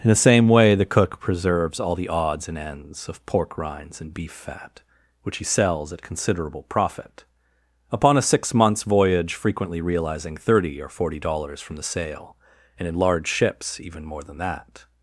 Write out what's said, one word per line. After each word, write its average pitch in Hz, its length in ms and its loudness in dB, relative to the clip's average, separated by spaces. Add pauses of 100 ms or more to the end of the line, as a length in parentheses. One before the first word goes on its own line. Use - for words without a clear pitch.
In 117 60 4
the 107 60 6
same 117 340 6
way, 113 240 8
the 98 120 2
cook - 340 2
preserves 87 600 0
all 87 140 -4
the 87 160 -6
odds 80 380 -4
and 80 100 -10
ends 76 500 -12
of - 200 -14
pork - 280 -2
rinds 76 460 -10
and 80 120 -14
beef 82 180 -8
fat, - 500 -18 (400)
which - 160 -8
he - 60 -10
sells 82 500 0
at - 80 -16
considerable 80 640 -4
profit; - 600 -4 (680)
upon 143 260 6
a 131 100 2
six - 240 0
months' 110 300 4
voyage 95 540 2
frequently 90 440 -4
realizing 82 560 -4
thirty 82 460 2
or 69 80 -14
forty 80 300 -4
dollars 76 420 -6
from - 140 -14
the 73 80 -12
sale, 80 520 -8 (440)
and 90 80 -4
in 82 80 -6
large 87 320 2
ships, - 520 -2
even 82 240 -14
more 76 200 -12
than 73 160 -18
that. - 480 -10 (180)